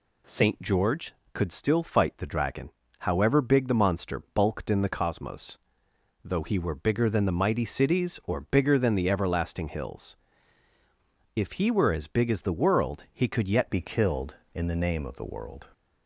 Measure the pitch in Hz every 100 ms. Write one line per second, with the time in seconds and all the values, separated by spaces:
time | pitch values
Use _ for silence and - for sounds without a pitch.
0 | _ _ - - 107 - 95 95 101 160
1 | - _ _ - 95 - - 160 165 117
2 | 82 _ 73 80 69 69 65 _ _ _
3 | - 90 107 147 120 135 127 117 101 85
4 | - 62 - - 104 - - 101 98 -
5 | 85 82 67 50 - - _ _ _ _
6 | _ _ 92 90 82 98 85 73 110 107
7 | 117 107 98 87 101 110 113 - 139 180
8 | 180 - - 73 69 139 135 143 123 101
9 | 90 95 95 87 82 - 78 76 58 50
10 | - - _ _ _ _ _ _ _ _
11 | _ _ _ - 95 - 208 214 127 80
12 | 76 120 120 104 101 85 170 160 67 76
13 | - - 127 - 95 110 - 95 - -
14 | 101 69 69 - _ - 85 85 87 82
15 | 67 - 52 53 55 - - _ _ _